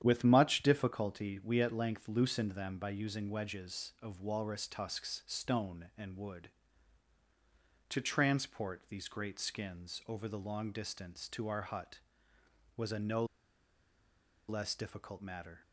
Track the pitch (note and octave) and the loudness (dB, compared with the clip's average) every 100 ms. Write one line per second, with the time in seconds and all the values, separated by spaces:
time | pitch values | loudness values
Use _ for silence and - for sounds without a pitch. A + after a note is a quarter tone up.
0 | A#2+ A#2+ A#2+ B2+ D3 - C#3+ C#3 B2 - | 6 8 10 10 10 6 6 6 4 0
1 | G#2 - G2+ G2 G2 A#2+ A#2+ A2+ A#2 G#2+ | -4 -2 -6 -4 2 2 4 2 -2 -2
2 | - A2 B2 - G#2+ F#2+ F#2+ F#2 G2+ G2+ | -2 2 4 2 -2 -2 -4 -4 -4 -4
3 | G#2+ G#2 G2+ G#2+ G#2 G2+ F#2 - - _ | -4 -2 -2 -2 -4 -6 -8 -10 -10 _
4 | A2 F2+ G2+ G#2+ G#2+ G#2 - - F#2+ - | -12 -6 -2 -2 -2 -4 -6 -6 -4 -4
5 | - - - - - B2 G2 F2 E2+ - | -6 -10 -8 -6 0 0 0 -8 -12 -10
6 | G2+ F#2 G2+ F2+ E2 _ _ _ _ _ | -10 -6 -8 -8 -16 _ _ _ _ _
7 | _ _ _ _ _ _ _ _ _ - | _ _ _ _ _ _ _ _ _ -2
8 | - - C#3 C#3 - - G2 F2+ - G2+ | 0 4 6 4 0 -4 -4 -4 -8 -8
9 | - A2 G#2 F#2 - - G2 F2 F2 - | -6 -4 -4 -4 -6 -4 -6 -6 -10 -10
10 | - A2 A2 G#2 G2 G#2+ G#2+ G#2 G#2 - | -6 -6 -4 -4 -2 -2 -2 -4 -6 -8
11 | F2+ F2 - - G#2+ G#2 F#2+ G2+ - - | -10 -10 -10 -4 -2 -2 -2 -6 -6 -18
12 | _ _ _ _ _ _ - - G#2+ G#2+ | _ _ _ _ _ _ -14 -6 -2 -2
13 | G#2 A2+ A#2 _ _ _ _ _ _ _ | 0 0 0 _ _ _ _ _ _ _
14 | _ _ _ _ - G#2+ G2+ - G#2+ G2 | _ _ _ _ -6 -4 -4 -4 -6 -8
15 | - G2 G2 F2+ E2 E2+ _ | -12 -10 -8 -8 -10 -16 _